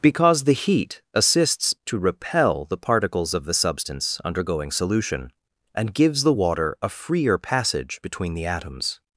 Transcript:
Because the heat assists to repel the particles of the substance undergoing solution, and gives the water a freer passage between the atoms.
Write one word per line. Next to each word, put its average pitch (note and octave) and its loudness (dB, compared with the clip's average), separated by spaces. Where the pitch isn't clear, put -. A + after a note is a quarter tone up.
Because D3+ 4
the C#3+ 6
heat - 0
assists - 2
to A2+ -4
repel F2+ 0
the F#2 -4
particles F#2+ 0
of D2 -4
the D#2+ -4
substance - -2
undergoing E2 -4
solution, F2+ -2
and A2 -2
gives C#3+ 2
the D3+ 4
water E2+ 0
a - -4
freer C#3 0
passage G2 -4
between F2+ -6
the E2 -6
atoms. E2+ -6